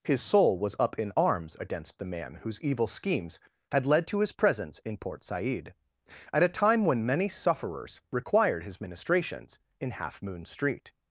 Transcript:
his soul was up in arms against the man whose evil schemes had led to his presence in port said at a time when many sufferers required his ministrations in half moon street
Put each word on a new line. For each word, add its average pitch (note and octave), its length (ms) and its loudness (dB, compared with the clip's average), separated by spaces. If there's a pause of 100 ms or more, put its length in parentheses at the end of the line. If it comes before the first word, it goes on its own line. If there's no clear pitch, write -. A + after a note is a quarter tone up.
his C3+ 160 4
soul D3+ 380 6
was G2+ 220 -2
up A#2+ 180 2
in G#2 180 -2
arms G#2 440 0
against F2+ 400 -8
the F#2 100 -6
man D#2+ 240 -6
whose G#2+ 280 -6
evil A#2+ 260 0
schemes A2 520 -4 (320)
had C3+ 140 2
led D3+ 220 4
to G#3 140 0
his G#3 100 0
presence G2 480 0
in A2 180 -6
port - 260 -8
said F#2+ 520 -4 (580)
at D3+ 100 6
a F3+ 60 4
time G#3+ 360 2
when A#2+ 200 2
many D#3+ 240 2
sufferers F2+ 720 -2 (100)
required B2+ 520 2
his F#2+ 180 -8
ministrations F2+ 760 -2 (200)
in C3 120 -4
half - 320 -8
moon F2+ 220 -8
street - 460 -4 (180)